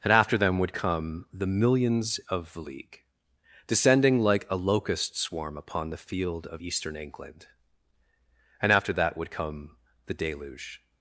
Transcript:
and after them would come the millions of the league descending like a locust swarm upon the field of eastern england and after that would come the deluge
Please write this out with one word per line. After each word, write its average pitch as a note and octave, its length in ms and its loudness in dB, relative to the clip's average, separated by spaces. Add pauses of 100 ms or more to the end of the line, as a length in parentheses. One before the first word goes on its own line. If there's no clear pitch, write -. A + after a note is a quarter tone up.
and G#2 80 2
after A2 260 6
them F#2+ 220 4
would F#2 140 0
come D#2+ 580 -2
the F#2 160 -4
millions A#2 720 2 (100)
of F2 240 -6
the E2+ 80 -10
league C#2 440 -16 (640)
descending C3 520 6
like G#2 300 4
a F#2+ 60 0
locust F#2+ 640 0
swarm D2+ 400 -6
upon D#2+ 320 -6
the D#2 80 -8
field F2+ 500 -6
of E2 140 -12
eastern E2 360 -8
england D2+ 520 -14 (1120)
and G#2 100 4
after G2+ 220 4
that E2 240 0
would D#2+ 140 -8
come D2+ 460 -8 (280)
the - 80 -8
deluge D2 680 -8 (180)